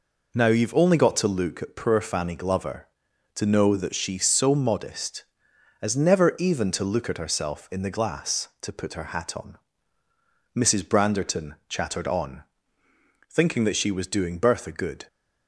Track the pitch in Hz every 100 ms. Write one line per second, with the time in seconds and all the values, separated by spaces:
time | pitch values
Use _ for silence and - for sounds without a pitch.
0 | _ _ _ 120 113 113 113 147 180 165
1 | 123 - 104 92 87 - - - - 110
2 | - 92 87 85 92 95 71 71 - _
3 | _ _ _ - 104 104 101 98 90 -
4 | - 92 - - 135 143 123 101 - -
5 | - - _ _ _ _ _ _ 107 123
6 | 160 196 175 - 180 147 98 - 98 113
7 | - 87 80 - 76 73 - 92 95 95
8 | 110 73 - - - _ - - 87 -
9 | 80 85 85 - 87 85 _ _ _ _
10 | _ _ _ _ _ 120 117 104 90 107
11 | 104 101 90 87 76 73 _ - 82 -
12 | 78 87 71 65 - _ _ _ _ _
13 | _ _ _ - 170 123 107 90 107 92
14 | 92 104 87 87 120 113 - 82 87 69
15 | - _ _ _